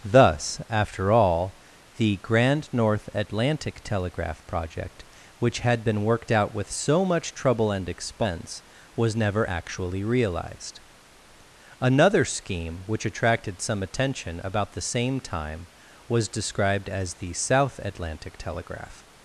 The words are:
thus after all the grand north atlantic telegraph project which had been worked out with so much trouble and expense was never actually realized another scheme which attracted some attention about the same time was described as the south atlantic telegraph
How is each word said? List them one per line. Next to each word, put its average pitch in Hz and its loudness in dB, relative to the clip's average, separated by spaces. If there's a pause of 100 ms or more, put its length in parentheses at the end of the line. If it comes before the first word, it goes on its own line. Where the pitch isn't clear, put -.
thus 101 6
after 101 0
all 95 4 (420)
the 107 4
grand 127 2
north 110 2
atlantic 110 -2
telegraph 87 -4
project 87 -8 (320)
which 120 0
had 117 0
been 107 0
worked 113 0
out 107 2
with 104 -6
so 170 0
much 175 -2
trouble 113 2
and 95 -2
expense - -6 (320)
was 117 2
never 107 2
actually 92 -4
realized 110 -2 (1000)
another 143 6
scheme 85 -6
which 110 -4
attracted 113 -2
some 101 -4
attention 92 -6
about 98 -4
the 92 -8
same 127 -2
time 80 -8 (420)
was 117 2
described 98 -2
as 95 -6
the 90 -10
south 131 0
atlantic 82 -8
telegraph - -10 (180)